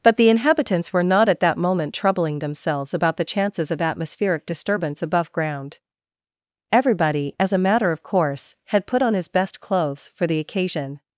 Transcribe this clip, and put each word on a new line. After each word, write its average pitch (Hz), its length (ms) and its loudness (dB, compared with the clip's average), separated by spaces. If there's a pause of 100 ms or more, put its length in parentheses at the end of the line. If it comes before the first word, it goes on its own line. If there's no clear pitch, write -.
But 226 140 4
the 226 120 6
inhabitants 226 640 2
were 180 120 2
not 196 260 4
at 175 120 0
that 170 180 2
moment 175 340 -2
troubling 170 460 -2
themselves 147 540 -4
about 165 240 0
the 170 80 -2
chances 196 460 -2
of 165 120 -2
atmospheric 165 640 -4
disturbance 170 560 -4
above 170 300 -2
ground. 147 460 -6 (960)
Everybody, 165 680 2
as 190 140 0
a 190 60 2
matter 190 320 2
of 156 120 -4
course, 151 520 -2 (120)
had 202 200 0
put 254 160 0
on 226 120 2
his 180 140 -2
best 185 320 -2
clothes 156 540 -2
for 175 120 -2
the 160 120 0
occasion. 151 600 -4 (160)